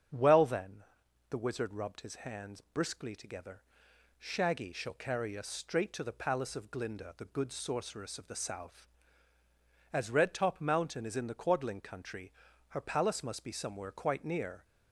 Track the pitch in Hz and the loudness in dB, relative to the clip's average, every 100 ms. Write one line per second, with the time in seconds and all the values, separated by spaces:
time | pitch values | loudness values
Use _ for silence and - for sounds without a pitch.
0 | _ 131 135 156 147 113 95 101 - _ | _ 4 10 10 8 2 -4 -14 -20 _
1 | _ _ _ 127 120 - 113 104 104 - | _ _ _ -2 -2 0 -4 -2 -6 -6
2 | 110 - - 107 101 101 _ - 160 - | -12 -10 -10 -8 -10 -12 _ 0 0 -2
3 | 123 101 107 92 92 92 _ _ - - | -8 -8 -8 -10 -8 -14 _ _ -20 -20
4 | _ _ - - 175 165 98 - - - | _ _ -4 2 4 4 -2 -6 -8 -6
5 | 131 120 113 101 - - - 170 - - | -2 0 0 -4 -6 -8 2 2 2 -2
6 | 120 - 151 131 127 127 104 127 113 104 | -6 -2 0 0 0 -6 -6 -4 -4 -4
7 | 90 - - 143 131 - - 123 - 110 | -10 -12 -6 -2 -2 -4 -2 -2 -4 -10
8 | 98 - - - - 90 87 - - _ | -10 -10 -8 -6 -4 -4 -8 -16 -20 _
9 | _ _ _ _ _ _ _ _ _ 147 | _ _ _ _ _ _ _ _ _ -2
10 | 110 131 185 - 190 - 151 160 165 127 | 2 4 4 4 0 2 2 2 2 -4
11 | 113 120 120 117 - 175 131 98 - 92 | -2 -2 -4 -2 2 4 2 -6 -10 -12
12 | - 95 92 - - - _ 147 - 151 | -10 -10 -12 -18 -20 -20 _ -8 0 2
13 | 190 - 123 104 117 - 123 101 95 - | 2 0 -6 -6 -6 -6 -6 -6 -8 -2
14 | 156 139 151 170 95 92 _ _ _ | 0 0 -2 -2 -4 -8 _ _ _